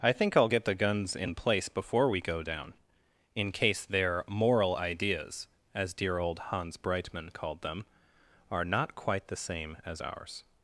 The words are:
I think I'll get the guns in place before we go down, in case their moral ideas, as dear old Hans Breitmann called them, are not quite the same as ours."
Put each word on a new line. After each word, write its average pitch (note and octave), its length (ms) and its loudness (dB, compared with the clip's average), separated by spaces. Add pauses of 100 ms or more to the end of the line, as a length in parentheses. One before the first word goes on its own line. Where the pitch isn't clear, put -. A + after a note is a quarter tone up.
I A#2+ 100 6
think G#3 220 2
I'll A#2+ 140 8
get A2+ 160 4
the G2 120 2
guns G#2 380 2
in E2+ 220 -4
place G#2 320 2
before B2 420 2
we F#2 120 2
go E2 200 -2
down, D2+ 320 -6 (640)
in G2+ 160 0
case - 320 2
their F#2 440 0
moral G#2 500 4
ideas, F2 720 -4 (280)
as F#2+ 180 -2
dear F#2 260 0
old F2 200 -2
Hans E2+ 380 -6
Breitmann F2+ 560 -4
called D#2 280 -8
them, E2+ 240 -6 (640)
are F2 140 -2
not G#2 320 -2
quite - 320 -2
the F#2 80 -6
same D#2+ 400 -6 (100)
as E2 140 -8
ours." - 440 -10 (200)